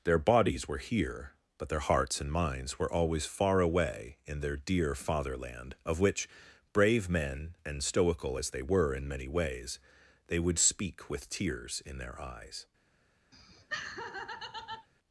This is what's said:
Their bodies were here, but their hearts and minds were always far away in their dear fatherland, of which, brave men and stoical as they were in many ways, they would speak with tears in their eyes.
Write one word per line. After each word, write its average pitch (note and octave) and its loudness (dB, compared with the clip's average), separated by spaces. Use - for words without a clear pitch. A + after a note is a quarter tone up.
Their E2+ 6
bodies F#2+ 6
were C#2+ -6
here, C#2+ -2
but D2+ -6
their D2+ -2
hearts C2+ 2
and C#2+ -4
minds C#2 -2
were - 0
always D#2+ 0
far G2 2
away D#2 0
in D2 -6
their C#2+ -2
dear D2+ 0
fatherland, B1+ -4
of E2 -2
which, G2 2
brave G#2 4
men D2+ -2
and D2 -6
stoical E2 2
as C2 -4
they C2 -6
were D#2 2
in C#2 -4
many C2 -6
ways, C2+ -4
they E2+ 0
would E2+ 2
speak - 0
with D2 -8
tears B1 -4
in C#2 -12
their A#1+ -10
eyes. A#1+ -14